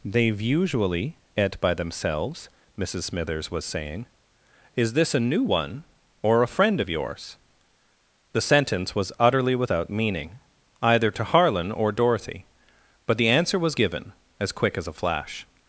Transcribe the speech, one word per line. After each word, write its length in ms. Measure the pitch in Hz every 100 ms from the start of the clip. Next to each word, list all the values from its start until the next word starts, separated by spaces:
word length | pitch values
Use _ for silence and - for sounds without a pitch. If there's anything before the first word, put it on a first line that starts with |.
"They've 380 | 104 117 113 104
usually 720 | 113 151 185 123 95 87 123 - _ -
et 240 | 98 -
by 140 | 92
themselves," 760 | 85 85 - 90 76 104 165 - _ _
Missus 300 | - 92 92
Smithers 460 | - 90 82 78 78
was 140 | 85
saying. 420 | - 87 76 92 120 _ _ _ _ _ _
"Is 180 | - 113
this 200 | 123 165
a 60 | 135
new 240 | 120 180
one, 400 | 262 90 73 120 - _ _ _
or 180 | 107 113
a 120 | 120
friend 280 | - 208 190
of 100 | 90
yours?" 460 | 78 64 - - - _ _ _ _ _ _ _ _ _
The 80 | 117
sentence 560 | - 147 135 95 92
was 160 | 104 95 -
utterly 360 | 120 131 127
without 340 | 123 123 87 85
meaning, 500 | 104 110 87 76 101 _ _ _ _
either 300 | 117 117 110
to 140 | -
Harlan 480 | 110 165 180 95 87
or 180 | - 107
Dorothy, 540 | 107 120 113 - 90 - _ _ _ _ _ -
but 100 | 110
the 100 | 113
answer 320 | 131 170 196
was 160 | 165
given, 400 | 135 101 76 - - _ _
as 140 | 101
quick 260 | - 107 95
as 120 | 80
a 40 |
flash. 540 | 78 90 78 - - - _